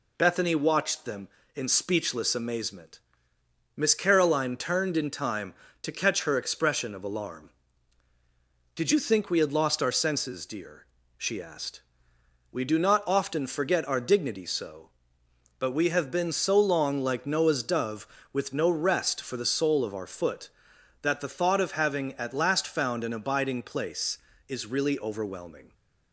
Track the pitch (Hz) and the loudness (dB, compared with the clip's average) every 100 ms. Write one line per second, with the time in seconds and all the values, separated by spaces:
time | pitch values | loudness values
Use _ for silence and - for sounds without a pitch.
0 | _ - 170 175 175 160 151 151 - - | _ 2 2 4 2 2 4 2 0 -6
1 | - 101 98 _ _ - 131 - - 175 | -6 -8 -10 _ _ -6 0 -2 2 0
2 | - 123 110 123 117 117 107 92 80 - | 0 -2 -2 -2 -2 -4 -6 -10 -20 -20
3 | _ _ _ _ _ _ _ - 147 - | _ _ _ _ _ _ _ -2 0 2
4 | 185 196 175 147 131 123 - 180 190 165 | 6 6 6 4 0 -4 -2 -2 0 -2
5 | 147 - 135 107 98 - - _ - - | -2 -4 -2 -2 -6 -12 -20 _ -12 0
6 | 196 - - 135 - - 160 143 113 98 | 0 2 0 0 0 0 0 0 -6 -6
7 | 98 104 101 80 78 _ _ _ _ _ | -6 -6 -6 -10 -18 _ _ _ _ _
8 | _ _ _ _ _ _ _ - 156 285 | _ _ _ _ _ _ _ -4 0 0
9 | - 220 202 170 151 147 151 - 131 - | 4 2 4 2 4 2 2 2 0 2
10 | 160 143 - 90 - 101 76 76 - _ | 0 -2 -4 -8 -10 -12 -12 -18 -20 _
11 | _ _ - 104 82 - - - _ _ | _ _ -6 -6 -10 -12 -12 -14 _ _
12 | _ _ _ _ _ 123 127 160 185 202 | _ _ _ _ _ -6 0 4 4 4
13 | 202 196 180 160 127 - 139 170 143 131 | 4 2 2 -4 -4 -4 0 0 2 -2
14 | 120 202 143 95 87 - 87 78 65 _ | 4 2 2 -6 -8 -8 -8 -14 -20 _
15 | _ _ _ _ _ _ 131 135 170 175 | _ _ _ _ _ _ -2 2 2 2
16 | 139 175 175 156 - 202 202 170 143 143 | 0 -2 -2 -2 4 4 6 4 2 2
17 | 131 123 143 151 160 143 117 165 113 104 | 0 -2 -2 2 4 2 0 0 0 -6
18 | - - - 139 135 139 165 165 175 156 | -12 -20 -6 -4 -2 0 2 2 2 0
19 | - - - 123 120 - 156 151 113 95 | -2 -6 -6 -6 -2 0 2 2 0 -4
20 | - - 156 - - _ _ - _ _ | -10 -2 -2 -2 -14 _ _ -20 _ _
21 | 147 143 139 - 180 196 180 151 151 139 | -2 -2 -4 0 2 2 0 0 0 0
22 | 135 131 120 135 170 185 - - 131 120 | -4 -6 -6 0 2 2 0 -2 0 -2
23 | 113 113 107 139 135 123 - 143 98 - | -4 -4 -2 0 0 -4 -4 -4 -4 -4
24 | - - _ _ _ 123 104 135 143 143 | -6 -8 _ _ _ -8 -4 -2 0 0
25 | 107 107 104 92 87 73 - _ _ _ | -4 -4 -6 -6 -12 -18 -20 _ _ _
26 | _ | _